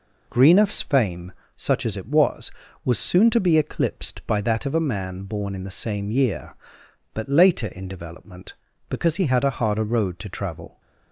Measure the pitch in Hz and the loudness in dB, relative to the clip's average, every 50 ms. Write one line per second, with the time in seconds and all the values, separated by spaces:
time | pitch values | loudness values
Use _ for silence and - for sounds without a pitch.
0 | _ _ _ _ _ _ - 117 131 151 180 196 214 - - - - - - 135 | _ _ _ _ _ _ 2 4 6 6 6 6 4 4 2 0 0 2 0 0
1 | 110 95 87 87 87 92 - - _ _ _ - - - 135 - - 113 101 101 | 2 0 -4 -8 -10 -12 -14 -16 _ _ _ -4 0 0 0 0 0 -2 -2 -2
2 | 90 107 143 156 139 - - - - - - - - - - _ _ 131 120 - | -4 0 2 2 2 2 0 -4 -6 -6 -6 -10 -20 -20 -20 _ _ 0 2 2
3 | - - - 180 220 233 214 233 180 185 160 156 147 _ - - 131 - - _ | 2 4 4 4 4 4 2 2 2 4 2 2 0 _ -2 -2 -2 -2 -2 _
4 | - - - - - - 110 104 101 117 113 113 - 139 139 165 165 143 110 98 | -6 -6 -6 -8 -4 -2 -2 0 0 0 -2 -2 -2 -2 -2 -2 -2 -2 -2 -4
5 | 92 92 92 92 98 95 107 104 101 101 98 95 92 92 - - - 117 104 101 | -4 -6 -6 -8 -6 -6 -4 -4 -2 -4 -4 -4 -4 -2 0 0 0 0 -2 -2
6 | 101 101 110 135 139 113 85 73 - - - - - - - - - _ _ _ | -2 -2 0 0 0 0 0 -4 -8 -14 -18 -20 -20 -20 -20 -20 -20 _ _ _
7 | _ _ _ 113 110 - 139 151 180 196 - - - 90 - 92 95 92 95 90 | _ _ _ -8 -4 0 4 4 4 6 4 2 -2 -2 -6 -8 -8 -8 -8 -8
8 | 85 82 82 - - - 90 90 - - - _ _ _ _ _ _ _ 127 117 | -8 -10 -10 -12 -14 -14 -14 -14 -14 -14 -18 _ _ _ _ _ _ _ -6 0
9 | - 170 156 - 185 127 131 127 117 139 - - 120 107 104 107 110 104 117 117 | 2 0 2 2 2 2 2 2 2 0 0 0 0 0 0 0 0 0 0 0
10 | 104 92 85 _ - 90 - - 101 90 78 82 92 - _ _ _ _ _ _ | 0 0 -2 _ -10 -10 -6 -6 -6 -6 -6 -8 -12 -14 _ _ _ _ _ _
11 | _ _ | _ _